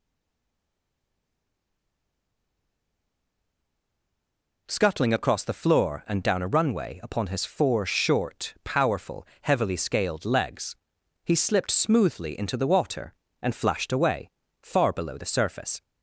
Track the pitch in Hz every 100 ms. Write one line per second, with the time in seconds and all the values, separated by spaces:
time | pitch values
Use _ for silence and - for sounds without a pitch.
0 | _ _ _ _ _ _ _ _ _ _
1 | _ _ _ _ _ _ _ _ _ _
2 | _ _ _ _ _ _ _ _ _ _
3 | _ _ _ _ _ _ _ _ _ _
4 | _ _ _ _ _ _ - - 208 -
5 | 120 113 - 104 - - 165 151 90 73
6 | - 101 104 92 92 147 165 90 60 90
7 | - 120 98 92 - - 143 117 92 -
8 | - 135 82 _ - - - 139 135 98
9 | - 57 - _ - 131 101 92 - 113
10 | 92 80 107 127 71 - - - _ _
11 | _ _ - 170 - 202 - - - 226
12 | 190 - 80 76 101 120 139 185 131 -
13 | - _ _ _ 123 - 110 80 - 131
14 | 156 82 - _ _ _ - 185 139 92
15 | 80 69 - - 104 - - - _ _